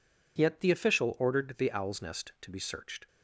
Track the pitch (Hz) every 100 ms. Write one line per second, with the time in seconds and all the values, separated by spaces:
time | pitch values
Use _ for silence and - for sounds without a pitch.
0 | _ _ _ - 156 160 185 170 220 -
1 | 120 - 127 135 131 131 127 104 98 98
2 | 85 82 - _ - 92 - - - -
3 | - _